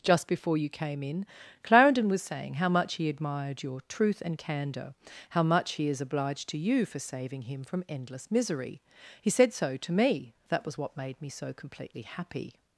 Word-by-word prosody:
Just 175 -5 +5
before 170 -2 0
you 150 -1 -1
came 145 -1 -6
in, 170 +9 -5 0.4
Clarendon 245 -1 +9
was 195 -1 +1
saying - - -7
how 180 +5 +2
much 175 0 +2
he 160 - -2
admired 145 -2 -4
your 130 -2 -7
truth 210 +9 0
and 165 -2 -3
candour, 140 -3 -6 0.4
how 170 -1 +3
much 170 +2 +3
he 150 -2 -2
is 145 -1 -2
obliged 140 0 -3
to - - -4
you 225 - +2
for 145 - -9
saving 130 -1 -8
him 135 +3 -9
from 180 +7 -5
endless 130 - -10
misery; 165 - -1 0.4
he 210 - +2
said 250 +2 +7
so 160 - -2
to 135 +6 -6
me, 220 - +2
that 170 - -1
was 155 - -8
what 145 0 -7
made 130 0 -8
me 145 - -9
so 65 - -8
completely - - -13
happy. - - -10
150 Hz, 195 wpm, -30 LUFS, 140-180 Hz, 0.4 s, Clarendon